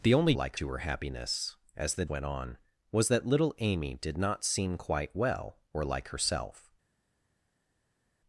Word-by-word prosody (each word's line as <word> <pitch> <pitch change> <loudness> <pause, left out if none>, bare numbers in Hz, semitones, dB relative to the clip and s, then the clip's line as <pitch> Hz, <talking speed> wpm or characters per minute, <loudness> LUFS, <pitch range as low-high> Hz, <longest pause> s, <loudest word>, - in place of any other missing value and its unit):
The 115 - +8
only 160 +2 +7
like 130 - -1
to 70 - -3
her 65 -1 -4
happiness, 60 -3 -3 0.2
as - - 0
the - - -1
went 70 -1 -3
on, 65 -4 -6 0.3
was 110 +1 +5
that 120 -2 +4
little 145 +4 +4
Amy 85 - 0
did 80 +5 -6
not 100 +1 0
seem 95 -3 +2
quite - - -2
well - - -1 0.2
or 75 - -2
like 65 -2 -3
herself. - - -1
85 Hz, 160 wpm, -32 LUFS, 70-115 Hz, 0.3 s, The